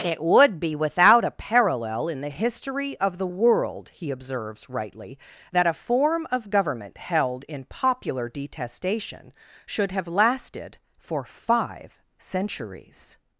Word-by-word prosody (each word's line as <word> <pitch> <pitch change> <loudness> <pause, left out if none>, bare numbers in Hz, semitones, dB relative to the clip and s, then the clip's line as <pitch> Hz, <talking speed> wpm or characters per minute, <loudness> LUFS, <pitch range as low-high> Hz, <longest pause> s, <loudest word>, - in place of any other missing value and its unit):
"It 170 -3 -1
would 180 - +6
be 160 -2 -2
without 175 +10 +7
a - - +1
parallel 160 - +1
in 155 -5 -5
the 145 0 -6
history 270 - -2
of 190 -2 -1
the 190 - -1
world," 205 +6 +1
he 160 -6 -8
observes 130 -5 -6
rightly, 125 +2 -8 0.3
"that 180 0 +4
a 170 - +3
form 300 - +1
of 240 -5 -3
government 145 - -1
held 135 -6 -1
in 140 -3 -10
popular 140 - -2
detestation 145 - -5 0.3
should 200 -3 -1
have 190 -3 -4
lasted 225 +8 0 0.2
for - - -5
five 235 0 -3 0.2
centuries. 150 - -4
175 Hz, 135 wpm, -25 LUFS, 135-225 Hz, 0.3 s, without